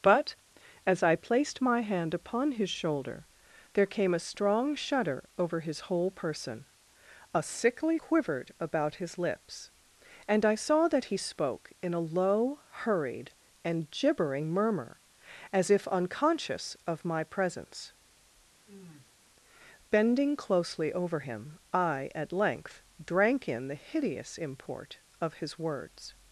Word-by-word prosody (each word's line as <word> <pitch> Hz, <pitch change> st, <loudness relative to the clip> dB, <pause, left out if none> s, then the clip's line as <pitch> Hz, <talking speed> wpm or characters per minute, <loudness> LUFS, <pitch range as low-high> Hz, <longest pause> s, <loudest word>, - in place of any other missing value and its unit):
But, 215 Hz, +10 st, +7 dB, 0.5 s
as 185 Hz, -2 st, +3 dB
I 165 Hz, -2 st, +7 dB
placed 250 Hz, -, 0 dB
my 240 Hz, -2 st, +4 dB
hand 180 Hz, -7 st, -1 dB
upon 240 Hz, -, -1 dB
his 210 Hz, -6 st, -1 dB
shoulder, 155 Hz, -6 st, -3 dB, 0.5 s
there 200 Hz, -, +6 dB
came 195 Hz, -2 st, +1 dB
a 170 Hz, -, +2 dB
strong 210 Hz, -, +1 dB
shudder 255 Hz, -, -1 dB
over 170 Hz, -2 st, 0 dB
his 160 Hz, -2 st, -6 dB
whole 180 Hz, 0 st, 0 dB
person; 165 Hz, -5 st, -6 dB, 0.7 s
a -, -, +3 dB
sickly 315 Hz, +8 st, +1 dB
quivered 315 Hz, -, 0 dB
about 155 Hz, -2 st, -1 dB
his 180 Hz, +1 st, -8 dB
lips; 175 Hz, -, -5 dB, 0.6 s
and 215 Hz, +1 st, +4 dB
I 215 Hz, -, +7 dB
saw 305 Hz, +9 st, +4 dB
that 285 Hz, -6 st, +2 dB
he 195 Hz, -, -2 dB
spoke -, -, -4 dB
in 180 Hz, -2 st, -2 dB
a 170 Hz, -1 st, -1 dB
low, 200 Hz, -, +2 dB
hurried, -, -, -2 dB, 0.3 s
and 165 Hz, -2 st, -2 dB
gibbering 155 Hz, -, +1 dB
murmur, 205 Hz, +4 st, 0 dB, 0.5 s
as 190 Hz, -1 st, +3 dB
if 205 Hz, 0 st, +6 dB
unconscious 280 Hz, -, 0 dB
of 165 Hz, -3 st, -4 dB
my 160 Hz, -2 st, -1 dB
presence. 180 Hz, +3 st, -4 dB, 2.0 s
Bending 245 Hz, +7 st, +5 dB
closely 175 Hz, -, 0 dB
over 175 Hz, -3 st, -2 dB
him, 140 Hz, -, -11 dB
I 165 Hz, -7 st, +1 dB
at 155 Hz, 0 st, -5 dB
length 200 Hz, +3 st, -1 dB, 0.2 s
drank 210 Hz, -, +3 dB
in 125 Hz, +4 st, -3 dB
the 140 Hz, +2 st, -7 dB
hideous 300 Hz, -, -4 dB
import 145 Hz, -5 st, -9 dB, 0.2 s
of 165 Hz, -2 st, -2 dB
his 165 Hz, 0 st, -8 dB
words. 155 Hz, -5 st, -7 dB
185 Hz, 130 wpm, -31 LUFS, 165-230 Hz, 2.0 s, But